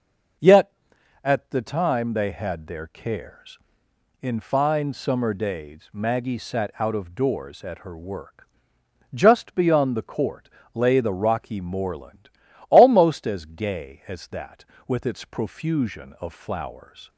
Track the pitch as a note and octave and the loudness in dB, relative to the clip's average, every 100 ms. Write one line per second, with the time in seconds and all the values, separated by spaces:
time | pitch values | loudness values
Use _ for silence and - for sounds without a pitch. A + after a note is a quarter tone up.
0 | _ _ _ _ E3+ G3 - _ _ _ | _ _ _ _ 8 8 6 _ _ _
1 | _ _ C#3 C#3 _ C3 - D3 F3 B2 | _ _ -2 -2 _ -6 -4 -2 0 0
2 | A#2 A2 G2+ F2+ G#2 E2+ D#2 E2 D#2+ - | -2 -2 -2 -4 -6 -6 -8 -12 -12 -10
3 | A#2 G2+ - - - - _ _ _ _ | -6 -6 -8 -20 -20 -20 _ _ _ _
4 | _ _ C3 A2+ - C3+ D3 D3+ D3 B2+ | _ _ -6 -6 -2 0 0 0 -4 -6
5 | - B2+ A#2+ F#2+ G#2 F2 D2 D#2 - G2 | -4 -2 -2 -2 -4 -6 -10 -18 -16 -6
6 | A2+ B2 B2 A#2+ - A#2+ G#2 - A2 G#2+ | -2 -2 -4 -8 -6 -4 -4 -4 -4 -2
7 | F2 F2+ C3+ F2+ C#2 D2 F#2+ D#2+ F#2+ E2 | -6 -4 -2 -2 -8 -12 -12 -12 -14 -14
8 | F2 F#2 C#2 _ _ _ _ _ _ _ | -10 -10 -12 _ _ _ _ _ _ _
9 | _ B2 F#3+ A#3 - - E3+ D#3 C3+ A2+ | _ 6 6 6 0 0 4 4 2 -2
10 | - - B2 - _ - _ A2+ B2 C3 | -6 -4 -4 -6 _ -20 _ 0 2 4
11 | A2+ F#2 A2 A2+ - G#2 F2 F#2+ F#2 D#2 | 2 0 0 0 -4 -8 -6 -4 -4 -6
12 | C2 - - _ _ - - E3 B3+ A3 | -12 -20 -20 _ _ -20 6 8 8 6
13 | E3+ - A#2 G2 D#2 E2 G#2 F2+ C#2 C#2 | 4 0 -6 -6 -10 -8 -6 -6 -10 -16
14 | - F#2 - F#2 C#2 - - - - B2 | -14 -14 -10 -12 -12 -18 -20 -20 -6 -4
15 | B2+ - - - A2 - D#3+ D#3 A2+ - | -4 -8 -12 -8 -8 -6 -4 -2 -2 -6
16 | C2+ - E2+ - - F2+ C#2 B1 A#1 - | -18 -12 -12 -12 -8 -8 -8 -12 -20 -20
17 | - | -20